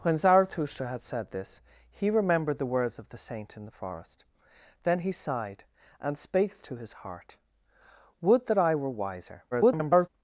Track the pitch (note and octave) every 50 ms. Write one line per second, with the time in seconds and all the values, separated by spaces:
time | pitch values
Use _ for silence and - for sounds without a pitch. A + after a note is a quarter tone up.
0 | - F3 D#3+ D#3 - F#3+ F#3 F#3+ F#3+ F#3+ - - D3+ C#3+ - - C3+ B2 B2+ A#2+
1 | - - - A#2+ G#2 - - F#2+ G2 - - - _ _ - - _ _ _ -
2 | G3 G#3 G#3+ A3 G3 F3+ E3+ E3 D#3+ D3+ C#3+ C3 C#3+ B2 B2+ B2+ B2 A#2+ - -
3 | G#2+ _ - - - - B2 A2 G#2 - - G#2+ G#2 G2 - - G2+ F#2 F2 E2
4 | E2+ - - _ - _ _ _ _ _ - - - - - _ _ F3 F3 F3+
5 | E3+ F#3+ F#3 - - D3+ C3+ A#2+ A2 G2+ G2 - - _ _ _ - - - _
6 | - C#3+ D3 - - - - F#3 G3 F#3+ - - - - C3 A#2 A#2 G#2+ - -
7 | - G2 F2+ F2 - - - _ _ _ _ _ _ _ _ _ _ - - -
8 | _ _ _ _ E3 F3+ A#3 B3+ B3 - G#3+ G3+ F3 E3 D#3+ D3 C#3 C3+ B2+ G#2
9 | G2 G2 F#2 F2+ - - F#2 G2 _ _ B2 B2 D#3 B3 G3+ D#3 D#3 D3 E3+ F3+
10 | F3 - _ _